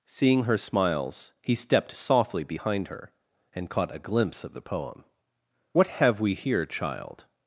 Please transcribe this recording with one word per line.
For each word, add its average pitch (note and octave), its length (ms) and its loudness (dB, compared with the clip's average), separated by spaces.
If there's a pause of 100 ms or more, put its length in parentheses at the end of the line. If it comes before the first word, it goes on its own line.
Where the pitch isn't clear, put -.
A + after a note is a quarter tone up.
Seeing C3 380 2
her A2+ 140 2
smiles, E2 840 -2
he B2 140 0
stepped - 420 0
softly A2+ 500 0
behind F#2 440 -4
her, - 240 -14 (420)
and F2+ 160 -8
caught E2+ 240 -2
a D#2 40 -12
glimpse G2+ 460 -2
of D2 80 -12
the B1 100 -14
poem." D2 420 -8 (680)
"What F#3 160 4
have A#2 320 2
we G#2 140 2
here, F#2 320 -2
child A1+ 600 -8 (200)